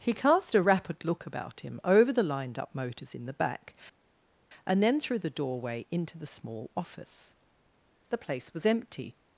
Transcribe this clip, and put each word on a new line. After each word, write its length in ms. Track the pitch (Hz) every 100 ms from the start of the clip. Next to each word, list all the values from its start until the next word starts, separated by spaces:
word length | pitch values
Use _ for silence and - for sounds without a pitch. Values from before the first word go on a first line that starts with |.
He 120 | -
cast 420 | 214 277 349 -
a 80 | 208
rapid 440 | 180 190 - 160
look 220 | 165 170 -
about 360 | 139 - -
him, 180 | 139 120
over 280 | 185 202 240
the 100 | 247
lined 340 | 175 139 127 120
up 160 | -
motors 440 | 135 127 - 131 127
in 100 | 120
the 80 |
back, 400 | 139 147 - - _ - _ _ _ _ _ _ - -
and 160 | 190
then 160 | 214 294
through 200 | - 233
the 100 | 160
doorway 580 | - 135 127 120 117 -
into 280 | 170 160 165
the 80 | 156
small 420 | - 117 113 120
office. 580 | - 170 - - - - _ _ _ _ _ _ _ _
The 80 | 233
place 360 | - 131 -
was 120 | 165
empty. 500 | 214 226 - - 123 - _